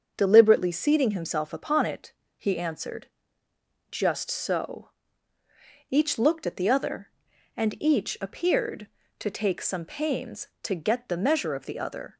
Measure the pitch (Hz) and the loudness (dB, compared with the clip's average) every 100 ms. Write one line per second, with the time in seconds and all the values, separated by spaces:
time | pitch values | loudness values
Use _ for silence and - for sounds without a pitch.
0 | _ - 190 220 214 214 180 170 - 302 | _ -2 8 10 10 6 4 -2 2 2
1 | 247 196 165 156 151 160 - 302 180 - | 2 -2 -4 -4 -4 -10 -2 0 0 -4
2 | - _ _ _ 208 180 175 160 - - | -14 _ _ _ -4 -2 -4 -6 -10 -10
3 | - _ _ _ _ _ _ _ _ - | -14 _ _ _ _ _ _ _ _ -2
4 | 185 151 - - - 175 - - 190 _ | -2 -2 -6 -8 -4 -4 -4 -12 -16 _
5 | _ _ _ _ _ _ - - _ - | _ _ _ _ _ _ -20 -20 _ 0
6 | 311 - 254 339 175 - 190 269 - - | 2 4 2 2 -6 -2 0 0 0 -8
7 | 202 _ _ _ _ - 220 214 302 269 | -12 _ _ _ _ -4 -4 0 2 2
8 | - - 190 - 349 269 - - 208 _ | 0 -8 -10 -4 0 0 -2 -10 -16 _
9 | _ _ 214 - 214 180 - 175 165 - | _ _ -8 -2 -2 -2 -4 -6 -8 -6
10 | 302 240 - - - _ - 180 156 247 | -4 -2 -6 -12 -16 _ -6 -2 0 -2
11 | - 170 220 311 160 139 - - - - | -2 -2 0 0 -2 -6 -6 -8 -6 -8
12 | - | -12